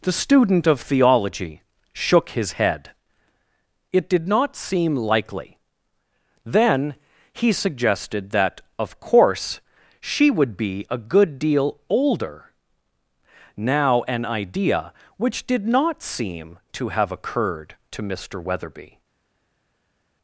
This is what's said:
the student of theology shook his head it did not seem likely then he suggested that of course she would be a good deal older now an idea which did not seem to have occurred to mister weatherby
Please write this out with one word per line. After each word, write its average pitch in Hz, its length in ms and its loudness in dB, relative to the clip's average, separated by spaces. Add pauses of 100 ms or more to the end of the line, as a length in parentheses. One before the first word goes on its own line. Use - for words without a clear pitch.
the 180 200 -2
student 196 420 4
of 151 160 4
theology 107 800 2 (320)
shook - 360 2
his 110 240 -4
head 85 400 0 (1000)
it 180 180 0
did 170 200 0
not 254 260 0
seem 170 400 0
likely 107 640 -2 (880)
then 147 500 2 (380)
he 233 180 0
suggested 110 800 -2
that 98 300 0 (180)
of - 220 -6
course - 580 2 (400)
she - 320 2
would 139 240 0
be 98 340 -4
a 123 80 -4
good 143 400 0
deal 147 420 0 (100)
older 165 560 -2 (1120)
now 127 500 2
an 120 180 -4
idea 104 680 -4 (240)
which - 280 -4
did 220 220 -2
not 277 340 0
seem 85 560 -10 (140)
to 120 180 -6
have 101 220 0
occurred 90 640 -6 (140)
to - 140 -10
mister 98 360 -8
weatherby 82 600 -8 (1200)